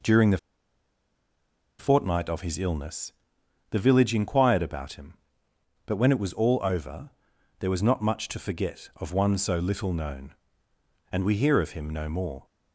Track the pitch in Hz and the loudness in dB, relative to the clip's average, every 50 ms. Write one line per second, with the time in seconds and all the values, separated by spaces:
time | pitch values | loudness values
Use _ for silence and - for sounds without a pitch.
0 | - - 110 113 110 104 98 90 _ _ _ _ _ _ _ _ _ _ _ _ | 4 6 6 8 8 6 4 2 _ _ _ _ _ _ _ _ _ _ _ _
1 | _ _ _ _ _ _ _ _ _ _ _ _ _ _ _ _ - - 139 143 | _ _ _ _ _ _ _ _ _ _ _ _ _ _ _ _ 2 2 2 2
2 | 95 92 87 87 85 - 95 87 85 85 78 82 92 90 82 73 71 76 - - | 4 2 0 0 0 -2 -4 -4 -4 -6 -4 -2 -2 -2 -2 -2 -6 -8 -10 -12
3 | - - _ _ _ _ _ _ _ _ _ _ _ _ - 104 95 131 131 131 | -14 -14 _ _ _ _ _ _ _ _ _ _ _ _ -4 2 4 6 6 6
4 | 127 104 117 107 107 98 - 135 131 127 113 87 85 73 - 69 67 65 - - | 4 4 2 -2 -2 0 2 2 4 4 4 2 0 -4 -6 -10 -10 -12 -14 -16
5 | - - - _ _ _ _ _ _ _ _ _ _ _ _ _ _ - 110 95 | -16 -18 -20 _ _ _ _ _ _ _ _ _ _ _ _ _ _ -6 -2 2
6 | 120 135 139 101 104 92 - 101 110 120 127 127 - 95 92 85 73 69 71 64 | 4 4 4 2 0 -4 -2 0 0 2 2 0 0 -2 -2 -4 -4 -8 -12 -12
7 | 65 143 _ _ _ _ _ _ _ _ _ _ - 92 95 90 98 113 127 - | -14 -16 _ _ _ _ _ _ _ _ _ _ -2 -2 -2 2 2 0 0 2
8 | 107 107 110 - - - - 104 - - 87 82 101 85 - - - - _ - | 0 -4 -2 -4 -8 -10 -10 -8 -8 -8 -4 -4 -4 -6 -6 -10 -20 -20 _ -12
9 | 87 80 90 95 98 101 101 92 - - 90 85 87 92 101 - - 95 87 82 | -10 -4 0 0 2 2 2 0 0 -2 -2 0 0 -2 -2 -2 -2 -4 -2 -2
10 | 78 73 69 67 67 73 - _ _ _ _ _ _ _ _ _ _ _ _ _ | -4 -6 -8 -10 -14 -16 -20 _ _ _ _ _ _ _ _ _ _ _ _ _
11 | _ _ - 92 92 98 107 98 131 151 147 104 80 - - 78 76 78 78 78 | _ _ -4 -2 0 0 0 2 2 2 2 2 2 -2 -6 -8 -6 -6 -6 -6
12 | 78 78 78 85 - 78 67 67 - _ _ _ _ _ | -6 -4 -4 -4 -4 -6 -8 -10 -16 _ _ _ _ _